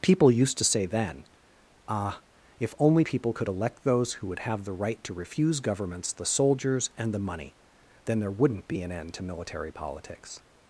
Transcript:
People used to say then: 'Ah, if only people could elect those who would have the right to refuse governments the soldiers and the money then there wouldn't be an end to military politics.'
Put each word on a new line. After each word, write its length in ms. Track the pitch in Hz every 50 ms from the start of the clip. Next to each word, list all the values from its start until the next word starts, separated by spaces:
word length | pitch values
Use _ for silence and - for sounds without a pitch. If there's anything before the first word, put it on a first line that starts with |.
People 300 | - - 185 - 156 131
used 260 | 120 117 135 135 -
to 60 | - -
say 220 | - - 110 95
then: 400 | 87 95 113 113 87 80 - - _ _ _ _ _ _ _ _ _ _ _ _
'Ah, 340 | - 107 104 101 101 - - _ _ _ _ _ _ _ -
if 140 | 120 110 - -
only 260 | 143 151 160 165 156
people 300 | - - 127 - 117
could 180 | 113 - 117
elect 360 | 101 92 92 110 127 - - _
those 300 | 139 123 123 123 117 -
who 140 | - -
would 120 | 92 90 -
have 240 | - 113 110 104 98
the 80 | 101
right 300 | 95 90 101 110 113 - -
to 100 | - 95
refuse 460 | 87 87 - - - 151 160 165 139
governments 520 | 123 110 101 92 101 87 90 90 - -
the 140 | - - 87
soldiers 640 | - - - 139 139 139 131 - 135 131 127 - - -
and 160 | - 113 113 104
the 60 | 101
money 360 | 98 95 87 80 71 71 _ _ _ _ _ _ _ _ _ - _
then 140 | - 113 110
there 120 | 104 98
wouldn't 360 | 98 104 135 147 110 92 -
be 140 | - 110 101
an 100 | 90 87
end 220 | 90 85 78 82 82
to 100 | - 95
military 480 | 90 87 80 85 - - 78 78 80
politics.' 680 | - - 80 71 69 - - - - - - - - - _ _ _ _ _